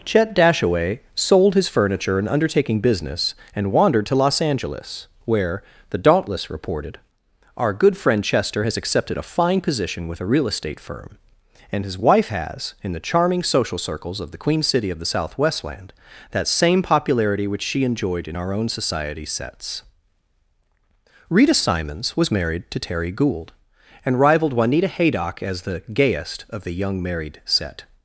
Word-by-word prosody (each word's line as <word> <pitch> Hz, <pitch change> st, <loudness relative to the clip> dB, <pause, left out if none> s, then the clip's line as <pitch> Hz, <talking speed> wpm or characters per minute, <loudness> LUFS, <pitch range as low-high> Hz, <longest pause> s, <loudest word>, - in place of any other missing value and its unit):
Chet 220 Hz, 0 st, +3 dB
Dashaway 105 Hz, -, +3 dB
sold 195 Hz, +1 st, +5 dB
his 190 Hz, -2 st, +3 dB
furniture 95 Hz, -1 st, +1 dB
and 100 Hz, +2 st, 0 dB
undertaking 145 Hz, -6 st, +1 dB
business 100 Hz, -11 st, 0 dB, 0.2 s
and 100 Hz, -1 st, -2 dB
wandered 105 Hz, +1 st, +4 dB
to 135 Hz, -, 0 dB
Los 140 Hz, +3 st, +3 dB
Angeles, 145 Hz, -6 st, -4 dB, 0.2 s
where, 100 Hz, -7 st, -1 dB, 0.3 s
the -, -, -2 dB
Dauntless -, -, +3 dB
reported, -, -, -8 dB, 0.6 s
"Our 105 Hz, -, 0 dB
good 195 Hz, -, +4 dB
friend 110 Hz, -, +2 dB
Chester -, -, 0 dB
has -, -, -1 dB
accepted -, -, -1 dB
a -, -, -5 dB
fine 180 Hz, +2 st, +1 dB
position 125 Hz, -, -3 dB
with 85 Hz, 0 st, -9 dB
a -, -, -5 dB
real -, -, +2 dB
estate -, -, -5 dB
firm, -, -, -14 dB, 0.5 s
and 100 Hz, 0 st, -3 dB
his 95 Hz, -1 st, -7 dB
wife 195 Hz, -, +5 dB
has 135 Hz, -, -6 dB
in 95 Hz, -, -5 dB
the 80 Hz, -, -7 dB
charming 175 Hz, -, +1 dB
social -, -, +1 dB
circles 90 Hz, +4 st, -6 dB
of 85 Hz, -, -9 dB
the -, -, -15 dB
Queen 155 Hz, +1 st, 0 dB
City 130 Hz, -9 st, +1 dB
of 85 Hz, -2 st, -7 dB
the 85 Hz, -, -1 dB
Southwestland 95 Hz, 0 st, -3 dB, 0.4 s
that -, -, -2 dB
same 175 Hz, +2 st, +4 dB
popularity 110 Hz, -, +1 dB
which 100 Hz, 0 st, -4 dB
she 135 Hz, -1 st, 0 dB
enjoyed 95 Hz, -9 st, -3 dB
in 80 Hz, +3 st, -8 dB
our 90 Hz, +2 st, -5 dB
own 110 Hz, +3 st, -2 dB
society 75 Hz, -9 st, -4 dB
sets." -, -, -7 dB, 1.5 s
Rita 270 Hz, -, +6 dB
Simons 80 Hz, -, 0 dB
was 170 Hz, 0 st, +2 dB
married 85 Hz, -5 st, -2 dB
to -, -, -5 dB
Terry 85 Hz, 0 st, -4 dB
Gould, 115 Hz, -, -2 dB, 0.5 s
and 130 Hz, -1 st, 0 dB
rivaled 155 Hz, 0 st, +5 dB
Juanita 130 Hz, +11 st, +3 dB
Haydock 150 Hz, -, -1 dB
as 90 Hz, -1 st, -5 dB
the 95 Hz, -3 st, -6 dB
gayest 140 Hz, +5 st, 0 dB
of -, -, -10 dB
the 90 Hz, -, -7 dB
Young 95 Hz, 0 st, -4 dB
Married 85 Hz, -4 st, -6 dB
Set. -, -, 0 dB
110 Hz, 165 wpm, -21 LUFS, -, 1.5 s, Rita